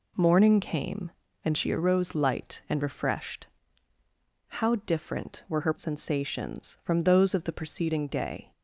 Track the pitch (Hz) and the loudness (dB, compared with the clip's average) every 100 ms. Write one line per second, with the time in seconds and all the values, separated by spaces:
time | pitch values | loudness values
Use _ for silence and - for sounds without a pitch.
0 | _ - 170 180 214 214 - 156 - - | _ 2 6 8 8 6 2 -4 -4 -6
1 | 165 _ _ _ 160 151 - 156 175 185 | -8 _ _ _ -2 -2 0 0 2 0
2 | 180 156 139 120 - - _ 151 143 - | 0 0 0 -2 -8 -18 _ -2 -2 -2
3 | 139 - - - - _ _ _ _ _ | -2 -2 -6 -14 -16 _ _ _ _ _
4 | _ _ _ _ _ - 226 233 - 160 | _ _ _ _ _ -2 0 0 0 -2
5 | - 127 - - - 156 160 156 - 151 | -2 -6 -6 -14 -4 -2 0 -2 -4 -4
6 | - 143 139 - 69 - - - - 170 | -2 -2 -2 -6 -6 -8 -12 -10 -2 2
7 | 170 185 190 185 160 - 156 - 165 151 | 4 4 4 0 -4 -6 -8 -4 -2 -2
8 | 147 135 113 80 - _ | -2 -4 -4 -8 -14 _